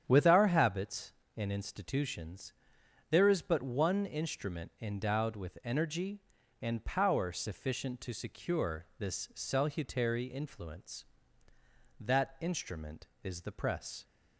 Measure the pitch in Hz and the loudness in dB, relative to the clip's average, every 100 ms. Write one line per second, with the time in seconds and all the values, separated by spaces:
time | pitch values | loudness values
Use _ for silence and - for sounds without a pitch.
0 | - 135 170 180 208 170 117 95 104 - | 6 6 8 8 8 6 4 2 -4 -8
1 | - _ _ - 101 101 98 - 92 139 | -12 _ _ -6 -2 -2 -4 -10 -4 -4
2 | 143 - 80 92 - _ _ _ _ _ | -2 -6 -10 -12 -16 _ _ _ _ _
3 | _ 165 202 190 - 170 135 123 165 196 | _ 6 8 6 4 0 2 2 4 4
4 | 202 151 160 - 98 87 98 _ 110 101 | 0 -2 -4 -4 -4 -4 -8 _ -4 -2
5 | 104 107 113 107 90 - 120 135 160 156 | 0 2 0 -2 -8 -8 -2 -2 0 -2
6 | 190 202 _ _ _ _ 117 113 - - | -6 -8 _ _ _ _ -4 -4 -2 0
7 | 202 139 92 - - - 135 123 135 123 | 2 2 0 -4 -8 -4 -4 -4 -6 -6
8 | - 117 120 - - 175 95 80 - _ | -8 -8 -10 -10 -4 0 0 -2 -10 _
9 | 98 - - - - 135 147 165 135 127 | -6 -4 -10 -10 -4 0 0 -2 -4 -2
10 | 117 117 123 135 151 - 85 82 - - | 0 0 -4 -6 -8 -8 -10 -10 -12 -16
11 | - _ _ _ - - _ - - - | -16 _ _ _ -20 -20 _ -20 -20 -10
12 | 107 131 135 - 170 175 - 82 76 78 | 0 2 2 -4 -4 -4 -6 -8 -8 -10
13 | - _ 95 85 - - 131 85 - - | -16 _ -8 -8 -10 -4 -2 -2 -6 -14
14 | - _ _ | -16 _ _